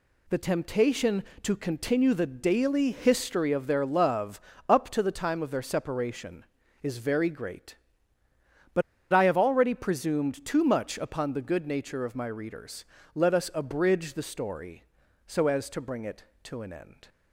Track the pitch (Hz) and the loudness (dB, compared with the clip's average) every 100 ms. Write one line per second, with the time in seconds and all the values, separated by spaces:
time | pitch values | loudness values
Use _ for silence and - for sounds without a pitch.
0 | _ _ - 175 175 170 165 214 254 247 | _ _ -4 -4 0 -2 0 2 2 4
1 | 226 202 - - - 196 - 156 - 247 | 0 0 -6 -8 -4 -2 -2 -4 0 2
2 | 262 185 151 131 175 214 269 285 277 202 | 4 2 0 0 0 2 2 2 0 2
3 | 247 247 - 185 151 143 131 143 139 160 | 4 4 0 0 2 0 2 0 2 2
4 | 165 113 104 104 - - - 254 - - | 4 2 -4 -10 -20 -14 4 4 4 -2
5 | 190 - 175 165 147 135 127 160 - 127 | -2 -2 -4 -2 -4 -4 -2 -4 -2 -4
6 | 120 - 92 85 - _ _ _ 147 120 | -4 -6 -14 -16 -20 _ _ _ -6 -4
7 | 123 143 170 139 104 - - - _ _ | 0 2 0 -2 -8 -10 -18 -20 _ _
8 | _ _ _ _ _ _ _ 180 - _ | _ _ _ _ _ _ _ -2 -2 _
9 | _ 185 190 175 240 262 247 240 - 156 | _ 6 6 6 4 4 2 2 -2 -2
10 | 160 151 143 131 - 294 320 175 107 - | 0 0 0 -4 0 2 4 2 0 -8
11 | - - 147 135 123 180 151 143 - 135 | -6 -4 -2 -4 -2 -2 0 -4 -4 -6
12 | 120 123 120 110 110 - - - - - | -6 -6 -6 -6 -10 -12 -14 -16 -18 -20
13 | - 151 175 175 - 156 135 143 180 185 | -12 2 4 4 0 -6 -4 0 2 2
14 | 165 156 - - 110 82 87 82 _ _ | -2 -8 -8 -6 -6 -6 -10 -16 _ _
15 | _ _ - - 151 139 135 165 127 120 | _ _ -6 2 2 2 -2 -10 -8 -8
16 | 110 - _ _ - 123 104 82 - - | -8 -10 _ _ -14 -12 -12 -14 -18 -20
17 | - _ _ | -20 _ _